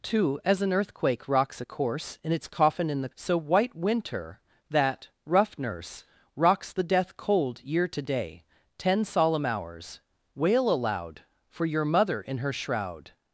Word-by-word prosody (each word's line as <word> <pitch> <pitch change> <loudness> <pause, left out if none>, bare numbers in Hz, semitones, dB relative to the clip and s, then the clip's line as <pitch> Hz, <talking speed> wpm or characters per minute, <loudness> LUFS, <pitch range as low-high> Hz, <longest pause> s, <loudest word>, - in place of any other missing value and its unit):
Two, 185 -11 +1
As 195 +1 +3
an 195 -2 +1
earthquake 185 - 0
rocks 135 -2 +1
a - - -6
corse 145 +2 -4
In 160 - -3
its 165 - -1
coffin 155 +1 +2
in 140 -2 -2
the 130 - -5
So 175 -2 0
White 185 - +2
Winter, 190 - -3 0.3
that 140 -3 +1 0.2
rough 195 +6 +3
nurse, 105 -11 -7 0.3
Rocks 175 +6 +3
the 185 - 0
death 185 +1 +1
cold 150 - 0
Year 165 +6 0
to 145 - -6
day; 110 - -4 0.3
ten 190 +3 +2
Solemn 160 -7 +2
Hours! 90 -7 -6 0.3
wail 220 - +3
aloud 100 - -1 0.3
For 170 - -4
your 155 -1 0
mother 175 +8 +3
in 135 - -6
her 140 - -1
shroud. 100 - -5
155 Hz, 160 wpm, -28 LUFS, 125-185 Hz, 0.3 s, As